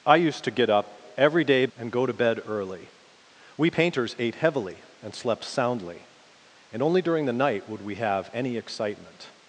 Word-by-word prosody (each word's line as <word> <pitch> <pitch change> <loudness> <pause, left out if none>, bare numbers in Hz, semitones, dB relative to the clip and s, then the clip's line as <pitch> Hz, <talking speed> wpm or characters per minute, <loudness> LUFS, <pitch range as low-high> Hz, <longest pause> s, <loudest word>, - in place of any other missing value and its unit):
I 150 - +9
used 160 -4 +2
to 125 - 0
get 115 -1 +3
up 105 0 -1
every 165 +3 +5
day 135 -3 +5
and 115 -1 -9
go 125 +1 +1
to 120 - -2
bed 115 -1 +1
early. 100 -4 -7 0.7
We 160 +3 +4
painters 160 -8 +1
ate 115 -1 -1
heavily 160 +6 -1 0.2
and - - -13
slept - - -3
soundly, 120 -8 -3 0.6
and - - -4
only 175 +5 +4
during 165 -4 0
the 125 - 0
night 125 -5 0
would 110 -1 -10
we 100 0 -8
have 95 -1 -2
any 120 0 -4
excitement. 105 -2 -8
120 Hz, 185 wpm, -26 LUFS, 110-150 Hz, 0.7 s, I